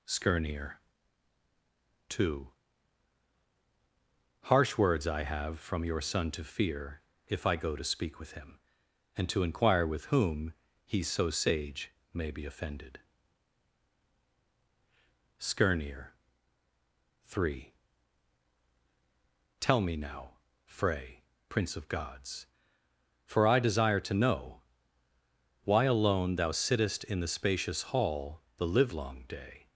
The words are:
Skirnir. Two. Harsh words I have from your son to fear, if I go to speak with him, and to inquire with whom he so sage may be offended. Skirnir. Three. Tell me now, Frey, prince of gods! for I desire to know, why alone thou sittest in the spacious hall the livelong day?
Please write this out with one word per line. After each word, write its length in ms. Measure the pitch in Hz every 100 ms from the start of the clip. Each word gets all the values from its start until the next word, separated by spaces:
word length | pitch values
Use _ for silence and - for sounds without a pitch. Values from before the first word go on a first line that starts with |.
Skirnir. 720 | - - 101 85 78 73 71 - _ _ _ _ _ _ _ _ _ _ _ _ _
Two. 400 | - 90 71 65 _ _ _ _ _ _ _ _ _ _ _ _ _ _ _ _ _ _ _
Harsh 340 | - 135 135 -
words 300 | 95 80 80
I 160 | 76
have 360 | 71 76 76 80
from 260 | - 87
your 160 | 82 80
son 300 | - 95 82
to 120 | -
fear, 580 | 76 - 95 71 69 71 _ _ _
if 180 | 95
I 100 | 98
go 200 | 85 82
to 80 | 76
speak 360 | 80 - 82 -
with 140 | 78
him, 260 | 78 71 - _ _ _ _ _
and 140 | - 87
to 140 | 101
inquire 440 | 87 - 113 90 80
with 180 | 78
whom 480 | - 143 95 76 80 - _ _
he 180 | _ 101
so 260 | 85 - 87
sage 640 | - - 78 73 69 - _ _
may 180 | 85 78
be 140 | 76
offended. 540 | 71 - 80 71 - - _ _ _ _ _ _ _ _ _ _ _ _ _ _ _ _ _ _ _ _ _ _ _ _
Skirnir. 720 | - - 101 85 71 67 - _ _ _ _ _ _ _ _ _ _ _
Three. 480 | _ - 82 67 - _ _ _ _ _ _ _ _ _ _ _ _ _ _ _ _ _ _ _
Tell 200 | - 127
me 160 | 92
now, 360 | 80 73 69 64 _ _ _
Frey, 560 | _ - 95 76 65 - _ _ _
prince 300 | - 87 -
of 100 | 78
gods! 600 | 82 71 69 - - - _ _ _ _ _ _ _ _
for 200 | - 107
I 120 | 127
desire 420 | 117 101 110 101
to 120 | -
know, 480 | 98 123 76 65 - _ _ _ _ _ _ _ _ _ _
why 220 | - 104
alone 500 | 135 117 107 98 90
thou 160 | 87 82
sittest 540 | 78 - 120 104 -
in 160 | - 95
the 80 | 85
spacious 540 | - 101 95 - 85
hall 580 | - 131 98 73 71 78 _ _
the 100 | 85
livelong 560 | 101 131 82 67 65 64
day? 380 | 71 65 - -